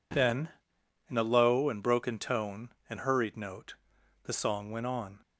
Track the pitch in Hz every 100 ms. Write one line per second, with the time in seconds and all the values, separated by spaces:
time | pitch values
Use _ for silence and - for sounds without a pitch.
0 | _ 143 123 120 156 - _ _ _ _
1 | _ 120 113 120 120 123 143 104 113 120
2 | 120 113 - 120 104 101 120 _ _ 104
3 | 131 131 110 110 101 95 - - _ _
4 | _ _ - - 117 104 104 113 123 123
5 | 98 101 _